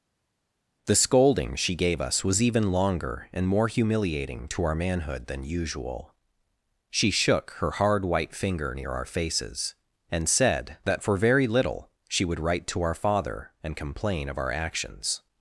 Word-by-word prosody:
The 105 - +4
scolding 135 +4 +6
she 95 - 0
gave 85 0 0
us 65 +5 +1
was 95 +3 +3
even 115 -5 +3
longer 90 -9 -1
and 90 +1 -2
more 105 +4 +3
humiliating 105 - -1
to - - -3
our 80 - 0
manhood 80 -7 -4
than 65 - -8
usual. 80 +2 -7 0.7
She - - +3
shook - - +3
her - - -1
hard 105 0 +2
white 85 -2 -1
finger 85 -9 -3
near 65 0 -8
our 65 0 -5
faces, 80 -1 -3 0.3
and 80 -1 -3
said - - +3
that - - 0
for 100 - +1
very 125 +6 +5
little 125 +3 0 0.2
she - - +2
would 85 -1 -3
write 85 +2 -2
to 90 - -2
our 85 -1 0
father 105 -1 -2
and 75 0 -7
complain 75 0 -5
of 70 - -8
our 65 0 -2
actions. 80 +1 -3
90 Hz, 165 wpm, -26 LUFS, 75-105 Hz, 0.7 s, scolding